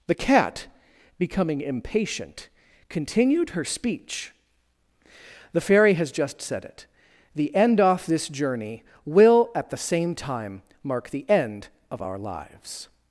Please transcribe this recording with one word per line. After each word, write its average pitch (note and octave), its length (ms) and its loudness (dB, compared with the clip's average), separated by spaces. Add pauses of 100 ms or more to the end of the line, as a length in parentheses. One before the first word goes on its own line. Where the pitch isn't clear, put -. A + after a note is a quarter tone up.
The E3+ 80 0
Cat, - 520 2 (500)
becoming D#3+ 440 -2
impatient, B2+ 880 -6 (400)
continued B3+ 600 0
her E3+ 120 -6
speech: - 720 -6 (1200)
"The E3 80 0
Fairy G3+ 320 6
has D#3+ 180 0
just - 300 -4
said - 240 -8
it, - 220 -20 (480)
the D3 200 -2
end A3 240 4
off F#3 260 4
this D#3+ 220 -2
journey B2+ 560 -6 (220)
will, A3+ 500 6
at C#3+ 140 -4
the - 80 -8
same E3+ 380 -2
time, A2 480 -8 (200)
mark B2+ 260 -6
the C#3 200 -8
end A#2 400 0 (200)
of - 120 -10
our F#2+ 160 -6
lives. - 720 -12 (200)